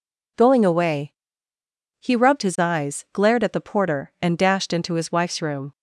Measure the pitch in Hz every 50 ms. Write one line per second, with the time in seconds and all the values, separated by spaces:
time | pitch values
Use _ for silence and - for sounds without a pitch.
0 | _ _ _ _ _ _ _ - 226 254 269 247 214 180 165 170 175 165 151 143
1 | 147 - _ _ _ _ _ _ _ _ _ _ _ _ _ _ _ _ _ _
2 | _ - 247 226 247 262 285 285 - 190 170 - 170 170 175 156 143 143 143 -
3 | - _ _ 190 202 214 240 247 214 180 - 170 - - - 208 196 170 151 139
4 | 139 _ _ _ - 175 170 160 190 190 190 185 - - - 170 165 - 170 165
5 | 165 - - 170 175 170 - - 170 151 147 139 135 143 _ _